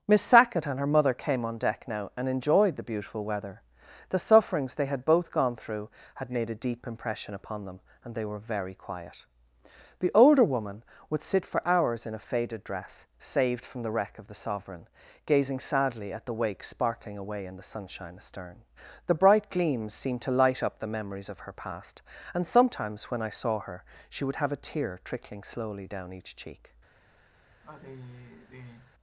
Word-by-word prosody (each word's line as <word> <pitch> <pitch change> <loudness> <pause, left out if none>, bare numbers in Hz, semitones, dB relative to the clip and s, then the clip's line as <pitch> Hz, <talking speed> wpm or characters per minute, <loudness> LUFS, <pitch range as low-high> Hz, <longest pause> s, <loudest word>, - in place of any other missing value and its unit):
Miss 210 -1 +8
Sackett 235 -8 +8
and 140 -2 -4
her 140 - -1
mother 145 -3 +4
came 125 -1 -2
on 115 0 -6
deck - - -2
now 105 -4 -6
and 125 +1 -3
enjoyed 150 +10 +3
the - - -8
beautiful 110 -1 -6
weather. 105 -2 -6 0.5
The 185 - +1
sufferings 175 - +5
they 145 -2 -1
had 135 -2 -5
both 165 +2 +4
gone 125 -2 +1
through 105 -1 -8 0.3
had 135 -2 -9
made 120 -2 -2
a 115 - -4
deep 120 +3 -5
impression 110 -3 -6
upon 105 +1 -9
them, 95 -1 -13 0.2
and 120 -2 -12
they 110 -2 -4
were 105 0 -7
very 100 -4 -5
quiet. 90 -2 -12 0.7
The 180 - 0
older 260 +4 +10
woman 110 - -2 0.3
would 155 -1 -1
sit 190 +2 +2
for - - -3
hours 140 -11 +2
in 110 - -6
a - - -10
faded 120 -2 -4
dress - - -7
saved 125 -2 +1
from 125 -2 -9
the 110 - -3
wreck 110 -2 -3
of 110 -3 -16
the - - -15
Sovereign, 95 -4 -5 0.4
gazing 140 -2 +3
sadly 130 -8 +2
at 110 - -10
the 120 - -5
wake 110 -3 -3
sparkling 115 -4 -1
away 100 0 -7
in 95 0 -12
the 95 - -15
sunshine 90 -3 -7
astern. 90 -2 -7 0.4
The 175 - +3
bright 205 +5 +6
gleams 135 - -1
seemed 125 -1 0
to 130 - -2
light 130 0 +4
up - - -3
the 110 - -6
memories 100 -3 -5
of - - -11
her - - -12
past, - - -9 0.3
and 175 0 -1
sometimes 135 - +3
when 120 -2 -3
I 110 - -3
saw 110 0 +2
her - - -13 0.2
she - - -2
would 135 0 -3
have 145 -1 -1
a 145 - -6
tear 140 - -1
trickling 105 -5 -9
slowly 105 -4 -5
down 95 -3 -10
each 95 -1 -6
cheek. - - -11
115 Hz, 185 wpm, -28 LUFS, 105-140 Hz, 0.7 s, older